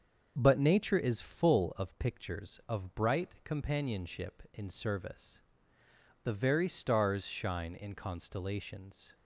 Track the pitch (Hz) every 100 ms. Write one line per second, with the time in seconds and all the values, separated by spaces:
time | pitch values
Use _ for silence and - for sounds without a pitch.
0 | _ _ _ 147 120 - 143 202 - 190
1 | 123 117 - - 170 120 87 - 95 -
2 | 127 - - 87 - - - 110 92 -
3 | 110 147 180 - - 151 139 147 143 101
4 | 85 - 90 - - - 98 - 110 101
5 | 95 - - - _ _ _ _ _ _
6 | _ _ 127 101 131 151 180 - - 113
7 | 104 98 - - 101 87 82 90 101 98
8 | 101 85 - 101 92 101 - 98 95 -
9 | - -